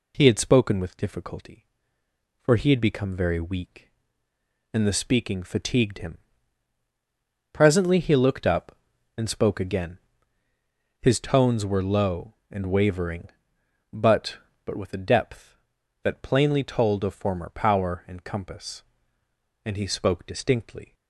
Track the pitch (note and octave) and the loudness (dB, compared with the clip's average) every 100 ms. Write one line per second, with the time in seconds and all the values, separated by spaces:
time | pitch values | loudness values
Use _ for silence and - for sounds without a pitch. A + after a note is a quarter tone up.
0 | _ - C#3 A2 - C3 - G2+ F2+ - | _ 4 4 4 4 4 4 -2 -4 -8
1 | G2+ - - F2 - - _ _ _ _ | -10 -8 -12 -14 -16 -20 _ _ _ _
2 | _ _ _ _ - A#2 C#3+ C3 A2 - | _ _ _ _ 2 2 4 2 2 -2
3 | G2 F#2 F2 E2+ E2+ F#2 - - _ _ | -8 -2 -2 -2 -4 -6 -8 -18 _ _
4 | _ _ _ _ _ _ _ A2+ G#2 F#2+ | _ _ _ _ _ _ _ -2 0 -2
5 | - B2 - F#2+ F#2 G#2 - B2 G#2+ G2 | 0 -2 -2 -8 -6 -6 -2 0 -2 -4
6 | E2+ - _ _ _ _ _ _ _ _ | -14 -14 _ _ _ _ _ _ _ _
7 | _ _ _ _ _ - D3+ F3 F3+ F3+ | _ _ _ _ _ 4 4 6 2 0
8 | D3 C#3 C3 - F#2+ F2 - _ _ _ | 4 4 4 2 0 0 -4 _ _ _
9 | _ - A2 - A2 - F#2 G2 E2+ F2+ | _ -8 -8 0 0 0 -4 -4 -6 -12
10 | _ _ _ _ _ _ _ _ _ _ | _ _ _ _ _ _ _ _ _ _
11 | C3+ A2 - C3+ B2+ A#2 G2+ G2 F#2 G#2 | 0 0 0 2 2 0 -2 -2 0 0
12 | G2 E2+ - _ _ G2+ F#2+ G2 G#2 F#2 | 0 -2 -10 _ _ -10 -2 2 2 0
13 | E2+ E2+ - _ _ _ _ _ _ G#2+ | -6 -8 -14 _ _ _ _ _ _ 0
14 | A2+ G#2 - - _ _ - - G2 F#2+ | 2 2 0 -14 _ _ -10 -10 -10 -10
15 | F#2 B2 - - _ _ _ _ _ _ | 0 0 0 -16 _ _ _ _ _ _
16 | G2+ - - C3+ D3 C#3+ C3 - A2 G2+ | -6 -6 -2 0 2 0 -2 0 0 0
17 | G2 - G#2 F2+ E2 - A2 G2+ F#2 F2+ | -4 -4 -6 -6 -10 -2 0 2 0 -6
18 | - F2+ - G#2 F#2 E2 - - _ _ | -12 -16 -10 -10 -10 -14 -16 -18 _ _
19 | _ _ _ _ _ _ A2+ G2 G2 - | _ _ _ _ _ _ -8 -6 -6 -2
20 | G2 F2+ - F2 - A#2+ - - - _ | -2 -2 -8 -8 -2 -2 -4 -18 -20 _